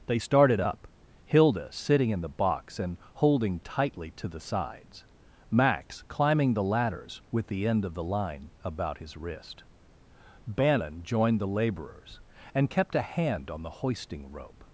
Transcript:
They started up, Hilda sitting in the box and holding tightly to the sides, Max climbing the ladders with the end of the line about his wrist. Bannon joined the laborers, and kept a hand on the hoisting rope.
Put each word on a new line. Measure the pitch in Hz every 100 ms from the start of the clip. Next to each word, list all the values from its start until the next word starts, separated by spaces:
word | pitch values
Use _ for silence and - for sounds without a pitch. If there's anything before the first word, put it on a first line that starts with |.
| -
They | 120
started | - 143 139 107
up, | 90 - - - - -
Hilda | - 151 156 92 69
sitting | - - 143 120
in | 98
the | 80
box | - 95 73 - -
and | 90 85 -
holding | - 151 143 107 87
tightly | - - 143 - 80
to | - 92
the | 82
sides, | - 104 78 - - - - - - - -
Max | 113 131 80 - -
climbing | - - 147 151 135
the | 107
ladders | 98 113 120 80 - - -
with | 117 110
the | 95 107
end | 113
of | 98
the | 85
line | 85 101 95 71 73 -
about | 90 78 82 71
his | 78 80
wrist. | 82 78 - - - - - - - - - - -
Bannon | 107 143 139 76 78
joined | 87 113 113 110
the | 98
laborers, | 101 117 90 65 - - - - - -
and | 139 139
kept | - 190
a | 151
hand | 117 - 160 92 69
on | 80
the | 80 -
hoisting | 131 120 - 80 67
rope. | 71 64 - -